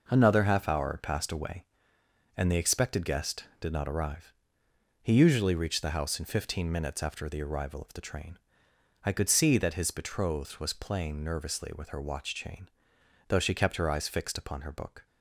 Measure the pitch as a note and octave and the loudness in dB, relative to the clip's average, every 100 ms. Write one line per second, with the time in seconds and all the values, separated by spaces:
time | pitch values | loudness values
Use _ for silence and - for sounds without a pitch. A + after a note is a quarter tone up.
0 | - B2+ A2+ G#2+ G2+ G2 - D2+ C#2 C#2+ | 4 8 8 8 4 2 2 0 0 -4
1 | - D2+ - D#2+ C#2+ F2 _ _ _ _ | -4 -4 -2 -6 -6 -10 _ _ _ _
2 | _ _ _ - F#2 E2+ - - B2 G2+ | _ _ _ 0 2 2 2 0 0 0
3 | E2+ C#2+ - - - _ E2 D#2 C#2 D#2 | -2 -4 -4 -8 -12 _ -4 -4 -2 -2
4 | D2+ D2 - _ _ _ _ _ _ _ | -4 -6 -16 _ _ _ _ _ _ _
5 | - A2+ E3 C3 F#2+ E2+ D#2+ - D#2+ D2+ | 4 8 8 6 2 2 0 -2 -2 -2
6 | C#2+ - D#2 G#2+ - - E2+ E2 D2 - | -2 -4 -2 -4 -2 -4 -2 0 -2 -4
7 | D#2 - D2+ D2+ D2 D2 C#2 C#2+ D2+ - | -6 -6 -8 -6 -4 -4 -4 -8 -10 -12
8 | - D2+ D#2+ E2+ _ _ _ _ _ _ | -10 -10 -12 -16 _ _ _ _ _ _
9 | - - - - D#3+ B2 E2+ F2 E2 - | -4 0 2 4 6 4 2 0 -4 -4
10 | - - F#2 D2+ C#2 - D2+ - - G2 | -8 -2 0 -2 -6 -8 -8 -8 -6 -4
11 | D#2 D2 D2+ E2 D2+ - - D2+ D2+ D2 | -2 -4 -4 -4 -4 -8 -8 -10 -8 -8
12 | C#2+ C#2 - - - - F#2 _ _ _ | -6 -6 -6 -8 -10 -12 -18 _ _ _
13 | _ _ _ F#2+ - F#2 F#2+ - E2 D2+ | _ _ _ 2 2 2 2 2 0 0
14 | - E2+ - - - C#2 D2 D2+ - - | -2 -4 -4 -8 -8 -8 -8 -10 -12 -16
15 | _ _ | _ _